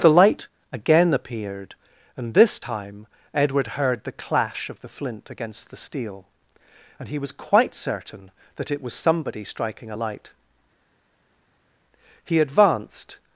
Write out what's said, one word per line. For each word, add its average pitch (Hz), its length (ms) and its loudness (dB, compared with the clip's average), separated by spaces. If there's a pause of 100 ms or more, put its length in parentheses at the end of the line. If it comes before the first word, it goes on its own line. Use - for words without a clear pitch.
The 180 80 8
light 190 380 6 (260)
again 160 400 4
appeared, 101 640 -6 (420)
and 117 160 -6
this 214 260 6
time 101 500 -8 (280)
Edward 139 440 0
heard 127 260 -2
the 131 80 -6
clash - 560 -2
of 123 120 -14
the - 60 -14
flint 120 420 -8
against 113 420 -10
the 113 60 -12
steel, 104 480 -8 (760)
and 107 100 -10
he 147 80 -6
was 139 140 -4
quite - 420 2
certain 98 580 -8 (260)
that 139 140 -4
it 143 120 -4
was 123 100 -6
somebody 143 500 0
striking 110 460 -8
a 107 80 -8
light. 110 380 -8 (1900)
He 165 160 2
advanced 139 760 2 (180)